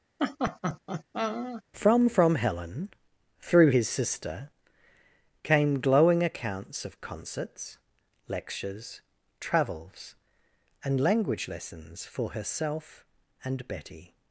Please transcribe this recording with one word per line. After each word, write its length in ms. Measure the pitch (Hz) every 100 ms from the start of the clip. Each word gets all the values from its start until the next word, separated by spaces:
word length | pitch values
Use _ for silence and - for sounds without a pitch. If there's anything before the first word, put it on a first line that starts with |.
| _ _ 285 - 254 - 175 - - 160 _ - 220 226 247 233 _
From 320 | - 202 240 240
from 280 | - 165
Helen, 560 | 156 110 85 85 110 185 _ _ _ _ _
through 300 | - 175 160
his 200 | 123 110
sister, 640 | - 120 - - 85 143 _ _ _ _ _ _ _ _ _
came 380 | - 151 147 139
glowing 420 | 131 135 170 170
accounts 640 | 170 - 117 95 - -
of 160 | - -
concerts, 800 | - 80 80 - 147 - - - _ _ _ _ -
lectures, 720 | 95 - - 98 101 - - _ _ _ _
travels, 760 | - 170 120 82 85 - - - _ _ _ _ _ _
and 160 | 139 135
language 480 | 147 226 180 107 -
lessons 560 | 85 - 85 78 85
for 300 | - - 110
herself 720 | 117 104 - 156 156 - - _ _ _ _
and 240 | 131 131 -
Betty. 460 | 90 - 82 87 _ _